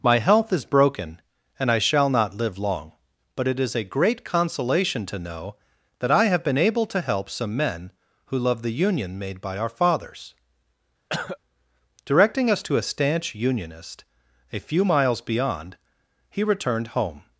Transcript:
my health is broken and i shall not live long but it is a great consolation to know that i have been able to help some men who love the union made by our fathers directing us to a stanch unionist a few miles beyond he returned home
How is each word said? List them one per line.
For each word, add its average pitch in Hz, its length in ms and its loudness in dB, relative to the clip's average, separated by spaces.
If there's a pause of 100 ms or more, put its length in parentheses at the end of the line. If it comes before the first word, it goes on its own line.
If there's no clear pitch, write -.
my 120 140 6
health 208 340 4
is 151 140 0
broken 135 560 2 (380)
and 123 140 2
i 113 80 4
shall 143 280 2
not 110 260 2
live 104 220 -2
long 90 360 -2 (420)
but 131 140 -2
it 127 100 -2
is 131 160 -2
a 110 220 -4
great 214 280 0
consolation 160 840 -2
to 98 120 -8
know 85 380 -8 (420)
that 123 140 0
i 208 140 4
have 180 180 0
been 135 140 0
able 214 280 2
to 190 140 -4
help 104 280 -2
some 110 280 -4
men 95 340 -4 (340)
who 135 120 -4
love 120 240 0
the 117 120 -2
union 127 440 0
made 98 220 -6
by 95 180 -6
our 113 120 -2
fathers - 680 -2 (1700)
directing 220 460 4
us 208 140 0
to 143 140 0
a 107 60 2
stanch 151 520 -2
unionist 101 680 -4 (460)
a 107 80 -6
few 165 240 -2
miles 139 380 2
beyond 104 560 -4 (540)
he 202 120 -4
returned 131 560 -2
home 80 260 -4 (140)